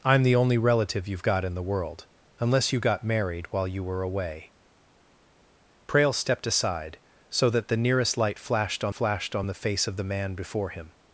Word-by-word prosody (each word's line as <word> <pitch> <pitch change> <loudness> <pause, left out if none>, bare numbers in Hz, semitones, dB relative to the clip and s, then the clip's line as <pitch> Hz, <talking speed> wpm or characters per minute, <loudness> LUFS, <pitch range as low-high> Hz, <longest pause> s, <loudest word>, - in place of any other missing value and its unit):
I'm 135 0 +6
the 125 -1 +6
only 125 0 +4
relative 110 -5 +2
you've 95 -3 -6
got 95 0 +1
in 90 -1 -5
the 90 - -5
world, 95 -3 -5 0.3
unless 120 +2 +3
you 130 - +1
got 115 - +1
married 95 -7 -2
while 95 -1 -1
you 95 +1 -6
were 95 0 -4
away." 90 -4 -5 1.3
Prale 145 -1 +5
stepped - - 0
aside - - 0 0.3
so 125 - +3
that 115 -2 0
the 115 - +1
nearest 125 0 +2
light 110 -3 0
flashed 105 -1 -1
on 100 -1 -2
flashed 105 -2 -2
on 100 -1 -2
the 95 - -4
face 100 0 0
of 110 -4 -6
the 105 - -4
man 100 0 -4
before 95 +1 -5
him. 80 -2 -13
100 Hz, 195 wpm, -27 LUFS, 95-120 Hz, 1.3 s, I'm